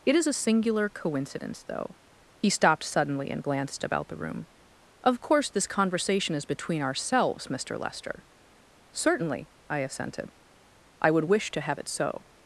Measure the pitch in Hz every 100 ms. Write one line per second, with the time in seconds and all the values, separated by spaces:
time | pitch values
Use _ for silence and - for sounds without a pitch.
0 | - 311 311 262 226 220 220 214 208 -
1 | 175 143 139 - - - - - - -
2 | - - - - 208 - 175 156 - 165
3 | 143 139 139 - 147 139 139 - - -
4 | 147 - 80 - - _ - _ _ _
5 | 254 247 - 302 - 202 - - 190 175
6 | - 196 - 151 - 143 - 165 135 -
7 | - 254 170 - - 131 - 110 - -
8 | - - - - - - - _ _ -
9 | 302 349 165 127 - _ - 147 135 -
10 | - - - _ _ - _ _ - _
11 | 160 160 156 214 - 160 147 - - -
12 | 151 - - -